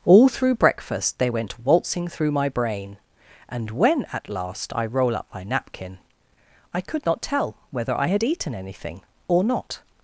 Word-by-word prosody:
All 205 +9 +11
through 255 -1 +2
breakfast - - +2
they 125 - +3
went 115 0 -5
waltzing 175 +3 +3
through 155 -3 -1
my 140 -1 +1
brain, 105 -6 -3 0.5
and 120 -3 -5
when, 245 - +3
at - - -7
last, 95 0 -6
I 115 - 0
roll 125 +1 +1
up - - -6
my 95 - -9
napkin, 95 -1 -5 0.8
I 180 - -1
could 310 +10 -6
not 165 - +1
tell 285 0 -1
whether 120 -4 -2
I 140 - +1
had 205 +6 +1
eaten 230 - -1
anything 95 -2 -10 0.3
or 175 +1 +4
not. 250 +2 -2
130 Hz, 175 wpm, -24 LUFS, -, 0.8 s, All